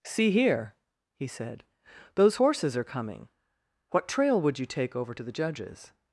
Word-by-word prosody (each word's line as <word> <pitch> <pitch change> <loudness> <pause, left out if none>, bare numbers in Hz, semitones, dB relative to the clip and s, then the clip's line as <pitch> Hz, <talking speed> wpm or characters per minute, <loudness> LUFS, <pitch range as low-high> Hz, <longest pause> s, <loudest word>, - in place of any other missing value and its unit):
"See 220 -1 +2
here," 115 - +2 0.4
he - - -7
said; - - -11 0.5
"those 200 +2 +6
horses 250 - +2
are 120 - -2
coming. 110 -8 -9 0.6
What 180 - +1
trail 270 -6 +2
would 145 -3 0
you 130 - -4
take 125 -2 -5
over 125 -1 -5
to 120 - -12
the 120 0 -11
Judge's?" 160 -1 -7
150 Hz, 165 wpm, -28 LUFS, -, 0.6 s, those